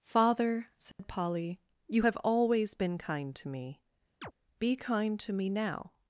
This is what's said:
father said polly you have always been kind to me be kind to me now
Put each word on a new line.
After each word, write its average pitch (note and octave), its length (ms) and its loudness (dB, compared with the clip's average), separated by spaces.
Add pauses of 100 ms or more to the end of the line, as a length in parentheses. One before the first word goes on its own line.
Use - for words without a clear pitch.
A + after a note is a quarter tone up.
father A#3 640 2 (100)
said - 280 -16
polly F3 540 -4 (260)
you A3 160 2
have A3+ 180 4
always A3+ 560 2
been F3 240 -2
kind C#3+ 360 -6
to - 140 -10
me C3 340 -10 (760)
be A#3+ 160 2
kind G#3+ 460 -2
to - 120 -6
me F#3+ 160 -2
now G3 440 -4 (180)